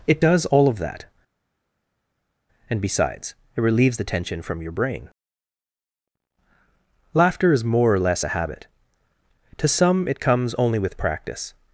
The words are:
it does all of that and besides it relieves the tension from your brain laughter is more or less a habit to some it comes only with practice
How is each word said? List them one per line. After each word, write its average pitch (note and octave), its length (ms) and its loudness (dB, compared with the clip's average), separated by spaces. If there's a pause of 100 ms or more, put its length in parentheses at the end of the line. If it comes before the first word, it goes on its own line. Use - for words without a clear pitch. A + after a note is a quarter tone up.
it D3+ 140 2
does E3 260 4
all C#3 240 4
of A2+ 100 -2
that - 260 -8 (1600)
and A2 120 -2
besides C#2+ 520 -2 (220)
it A#2+ 60 -2
relieves A#2 380 2
the G#2 60 -6
tension F2 380 -4
from E2 200 -8
your E2 100 -8
brain F2+ 380 -6 (2000)
laughter F3 400 2
is A#2 100 2
more A#2 300 2
or F#2+ 60 2
less F2+ 260 0
a D2 60 -6
habit E2 380 -6 (920)
to D#3 100 -2
some F3+ 400 2
it C3+ 120 -4
comes B2 360 0
only A#2 240 0
with F#2+ 180 -4
practice - 560 -6 (200)